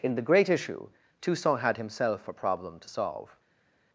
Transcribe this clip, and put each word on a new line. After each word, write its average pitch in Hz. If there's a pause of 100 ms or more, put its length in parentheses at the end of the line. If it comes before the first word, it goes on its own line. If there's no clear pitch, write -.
In 127
the 113
great 175
issue, 147 (340)
Toussaint 151
had 120
himself 110
a 90
problem 90
to -
solve. 82 (600)